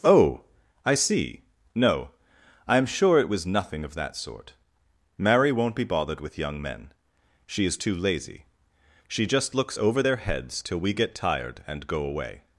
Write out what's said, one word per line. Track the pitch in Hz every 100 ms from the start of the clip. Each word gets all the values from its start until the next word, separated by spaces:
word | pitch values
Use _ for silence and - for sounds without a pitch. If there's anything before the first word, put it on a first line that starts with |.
"Oh! | 160 185 78 65 _ _ _ _
I | 131
see. | 139 - 214 64 - _ _ _
No, | 113 120 71 62 _ _ _ _ _ -
I | 127
am | 131
sure | - 190 160
it | 87
was | 101 87
nothing | 101 98 78
of | 76 82
that | 71 -
sort. | - 53 - _ _ _ _ _ _ -
Mary | 101 120 143
won't | 120 117 113
be |
bothered | 117 82 73 76
with | 73 -
young | 76 73
men. | 71 55 57 _ _ _ _ _ -
She | - 92
is | -
too | 113 90
lazy; | 95 80 - - _ _ _ _ _ _ _
she | - 107
just | 135 -
looks | 127 127 -
over | 107 127
their | 135 127
heads | - 67 64 -
till | - 87
we | 95
get | 104 113
tired | - 92 71 62 60 -
and | 73 -
go | 80
away. | 71 73 62 50 _